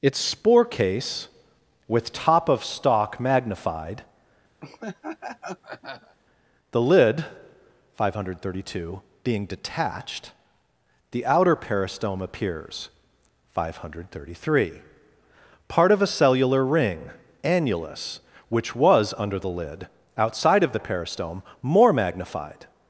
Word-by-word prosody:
Its 135 -2 +2
spore 240 +2 +5
case, 95 - -3 0.6
with 115 +1 -1
top 165 0 +3
of - - +2
stalk, 105 -7 0
magnified, 110 -11 -2 2.7
the - - +1
lid - - +5 0.7
(five - - -1
hundred 95 -4 -8
thirty 95 0 -8
two) 90 +3 -10 0.2
being 110 -5 -2
detached, - - -7 0.8
the 120 0 -5
outer 175 -4 +5
peristome 95 -1 -4
appears. 90 - -7 0.7
Five 80 -1 -4
hundred 85 +2 -14
thirty 85 0 -15
three. - - +1 0.9
Part 170 +4 +5
of 205 -1 +5
a - - +5
cellular 135 -7 +3
ring 130 - 0 0.3
(annulus) 140 - -2 0.3
which 115 0 -2
was 105 -1 +5
under 100 -3 -4
the 95 - -7
lid, 85 -1 -9 0.3
outside - - +3
of - - +2
the - - -3
peristome, 85 +3 -7 0.2
more 205 - +6
magnified. 90 -4 -5
110 Hz, 105 wpm, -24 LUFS, 95-140 Hz, 2.7 s, more